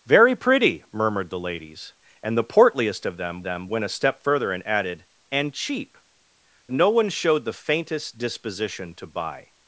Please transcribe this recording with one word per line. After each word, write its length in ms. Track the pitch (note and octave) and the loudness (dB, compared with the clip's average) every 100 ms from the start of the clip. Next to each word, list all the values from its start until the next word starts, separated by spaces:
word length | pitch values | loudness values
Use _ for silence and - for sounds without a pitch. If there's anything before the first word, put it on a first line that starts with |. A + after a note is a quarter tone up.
"Very 300 | - E3 A#3+ | 6 8 8
pretty!" 480 | B3+ B3 C4 G#3+ E2 _ | 4 2 4 4 0 _
murmured 380 | G#2+ A2 G2+ F2 | -2 0 0 -4
the 100 | F2+ | -6
ladies, 540 | F2 E2+ D#2+ D#2 - _ _ _ | -6 -8 -10 -16 -20 _ _ _
and 140 | A2+ A2+ | -2 -2
the 60 | |
portliest 600 | A2+ - B3 C3+ A2 F#2+ | 2 6 6 6 -2 -2
of 120 | G#2 F2 | -8 -6
them 260 | F2 F2 | -8 -8
them 260 | F2+ F2+ F#2 | -6 -8 -4
went 160 | A2+ | -4
a 40 | G#2 | -4
step 360 | - C#3 - | -2 -2 0
further 280 | C#3+ C#3+ G#2+ | -2 0 0
and 140 | F#2 F#2+ | -4 -2
added: 400 | G#2+ F#2 E2+ _ _ _ | -2 -2 -8 _ _ _
"And 240 | C#3 D3 | -4 -4
cheap!" 440 | - - C#4 - _ _ _ _ _ _ _ - | -6 -6 -6 -8 _ _ _ _ _ _ _ -6
no 180 | C3 F#3 | 2 4
one 200 | A#3 G#3+ | 4 0
showed 360 | - E3 D#3 | 0 0 0
the 80 | A2+ | -2
faintest 640 | - - D#3 D#3+ D#3 - A2+ | -8 -2 -2 -2 -8 -8 -6
disposition 760 | A#2+ - A2+ F#2+ G#2+ - F2 | -6 -6 -10 -6 -6 -6 -12
to 120 | E2+ F2+ | -12 -10
buy. 420 | F2 D#2+ C2+ - _ | -8 -8 -10 -18 _